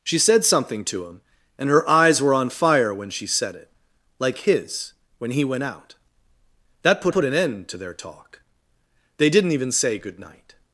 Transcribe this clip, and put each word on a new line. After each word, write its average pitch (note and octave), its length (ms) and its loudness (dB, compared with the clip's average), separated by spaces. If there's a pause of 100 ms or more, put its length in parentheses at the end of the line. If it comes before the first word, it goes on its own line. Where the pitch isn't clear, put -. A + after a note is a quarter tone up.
She - 140 -4
said A3 260 4
something B2 420 0
to F#2 200 -6
him, F2 160 -20 (360)
and C#3 120 -4
her D3 180 4
eyes D#3+ 340 4
were C#3 120 2
on C3 160 0
fire B2+ 460 2
when G2+ 160 -10
she G#2 160 -10
said F#2+ 300 -6
it, - 140 -20 (480)
like C3 220 -4
his - 540 -2 (240)
when A#2+ 140 -8
he C#3+ 120 0
went C3 200 -4
out; G#2+ 320 -12 (880)
that F#3+ 200 2
put F3 120 0
put F#3 120 0
an C3 100 -2
end C3 360 -2
to - 80 -14
their F2+ 160 -12
talk. - 460 -20 (760)
They D3+ 120 4
didn't F3+ 220 4
even C3 200 -2
say A#2+ 260 -2
good F#2 220 -14
night." - 360 -20 (180)